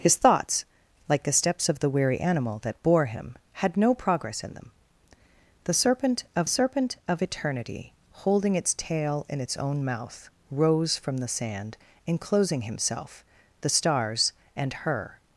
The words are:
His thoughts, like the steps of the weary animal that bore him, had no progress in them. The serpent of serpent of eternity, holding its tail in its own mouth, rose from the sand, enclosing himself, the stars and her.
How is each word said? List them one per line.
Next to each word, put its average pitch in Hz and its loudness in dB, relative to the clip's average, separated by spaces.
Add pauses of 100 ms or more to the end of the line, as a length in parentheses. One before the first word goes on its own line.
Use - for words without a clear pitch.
His - 6
thoughts, - 4 (420)
like 147 2
the 143 2
steps - 0
of 147 0
the 147 0
weary 135 2
animal 131 0
that 107 -6
bore 165 6
him, 113 -10 (160)
had 190 -2
no 226 4
progress 170 -2
in - -12
them. - -18 (960)
The 175 0
serpent 254 2 (120)
of 170 0
serpent 262 0 (120)
of 175 -2
eternity, 131 -6 (200)
holding 196 2
its - 0
tail 151 -2
in 143 -4
its 123 -4
own 139 -2
mouth, 120 -6 (200)
rose 160 2
from 135 -4
the 123 -4
sand, 107 -6 (300)
enclosing 170 0
himself, - -6 (380)
the 151 -2
stars 117 0 (240)
and 139 -4
her. 117 -6 (160)